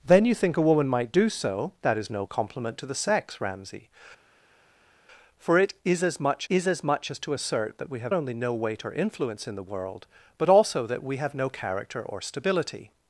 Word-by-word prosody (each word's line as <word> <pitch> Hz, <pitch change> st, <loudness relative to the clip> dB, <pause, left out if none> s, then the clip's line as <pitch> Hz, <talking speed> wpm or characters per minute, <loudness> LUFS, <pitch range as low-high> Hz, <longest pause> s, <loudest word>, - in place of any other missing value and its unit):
"Then 185 Hz, +5 st, +9 dB
you 240 Hz, -, +5 dB
think 195 Hz, -6 st, 0 dB
a -, -, +5 dB
woman 155 Hz, -3 st, +5 dB
might 120 Hz, -2 st, 0 dB
do 195 Hz, +5 st, +5 dB
so? 160 Hz, -, -3 dB
that 110 Hz, -, +3 dB
is 110 Hz, -, -5 dB
no 100 Hz, -3 st, -4 dB
compliment 115 Hz, +2 st, -5 dB
to 140 Hz, -, -9 dB
the 140 Hz, -, -6 dB
sex, 210 Hz, +8 st, 0 dB
Ramsay; 95 Hz, -1 st, -8 dB, 1.5 s
for 170 Hz, +1 st, +4 dB
it 195 Hz, -, +4 dB
is 180 Hz, -1 st, +2 dB
as 170 Hz, -4 st, -1 dB
much 140 Hz, 0 st, -1 dB
is 185 Hz, -1 st, +2 dB
as 175 Hz, -4 st, -1 dB
much 145 Hz, 0 st, 0 dB
as 145 Hz, -, -8 dB
to 150 Hz, -, -4 dB
assert 110 Hz, -5 st, -2 dB
that -, -, -9 dB
we 130 Hz, -4 st, -8 dB
have 125 Hz, -, -5 dB
only 150 Hz, -9 st, -1 dB
no 120 Hz, +1 st, -2 dB
weight 110 Hz, -1 st, -4 dB
or -, -, -7 dB
influence 120 Hz, -, -3 dB
in 115 Hz, -, -8 dB
the 100 Hz, -, -8 dB
world, 95 Hz, -1 st, -9 dB, 0.3 s
but 160 Hz, -, 0 dB
also 200 Hz, -, +7 dB
that 125 Hz, +3 st, -5 dB
we 135 Hz, 0 st, -4 dB
have 145 Hz, 0 st, -3 dB
no 130 Hz, -1 st, -2 dB
character 95 Hz, -5 st, -6 dB
or -, -, -10 dB
stability." 185 Hz, -5 st, -2 dB
140 Hz, 215 wpm, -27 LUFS, 115-180 Hz, 1.5 s, Then